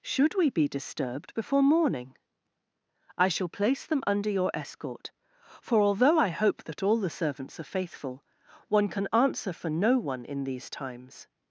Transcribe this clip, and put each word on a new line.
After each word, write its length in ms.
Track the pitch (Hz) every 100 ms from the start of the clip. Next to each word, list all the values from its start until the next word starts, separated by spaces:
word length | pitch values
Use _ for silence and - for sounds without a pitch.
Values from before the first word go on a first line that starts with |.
Should 340 | - - 302
we 140 | 403 320
be 180 | - 143
disturbed 640 | 139 - - 127 131 -
before 300 | - - 277
morning 540 | 277 320 311 135 127 - _ _ _ _ _ _ _ _ _ -
I 100 | 185
shall 220 | - 180
place 360 | - 208 269
them 180 | - 285 -
under 220 | 202 208
your 220 | 196 185
escort; 580 | - 143 - 135 123 - _ _ _ - -
for 200 | - 220
although 360 | 202 202 254 330
I 120 | 196
hope 340 | 156 214 -
that 180 | - -
all 160 | 196 226
the 120 | 190
servants 500 | - 156 135 131 -
are 40 |
faithful, 600 | 156 190 180 - 135 127 _ _ _ - _
one 200 | 208 208
can 200 | 202 196
answer 400 | 226 269 - 208
for 160 | - 170
no 300 | 156 208 254
one 260 | 165 127
in 180 | 120 139
these 260 | 135 127 -
times. 580 | - 135 120 127 - - _ _